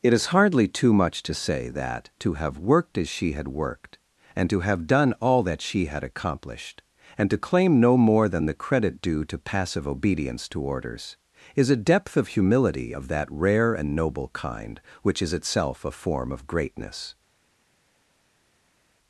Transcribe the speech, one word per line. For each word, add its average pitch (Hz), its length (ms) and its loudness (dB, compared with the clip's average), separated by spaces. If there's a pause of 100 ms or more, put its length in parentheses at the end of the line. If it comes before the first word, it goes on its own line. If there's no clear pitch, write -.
It 120 100 6
is - 200 2
hardly 180 340 6
too 120 260 4
much 92 300 2
to 80 100 -6
say 65 360 -4
that, 62 480 -8
to 92 160 -2
have 73 240 -4
worked 120 400 0
as 82 100 -2
she 85 260 -4
had 71 140 -6
worked, 69 520 -8 (360)
and 92 140 0
to 98 120 2
have 90 260 -2
done 131 340 2
all 123 220 2
that 85 180 -4
she 95 240 -2
had 73 180 -8
accomplished, - 760 -10 (380)
and 104 100 2
to 107 80 2
claim 180 420 4
no 120 180 8
more 110 300 6
than 85 200 0
the 78 80 -2
credit 110 440 -2
due 78 260 -2
to 78 120 -10
passive 87 500 -4
obedience 69 640 -2
to 78 120 -6
orders, 64 560 -8 (380)
is 131 140 2
a 143 60 6
depth 165 420 2
of 123 120 0
humility 95 680 2
of 65 160 -10
that 76 200 -2
rare 101 440 2
and 76 200 -4
noble 73 360 -2
kind 55 500 -10 (240)
which - 180 0
is 85 120 -2
itself 78 500 -2
a 73 80 -6
form 65 400 -4
of 67 160 -10
greatness. - 680 -6 (1900)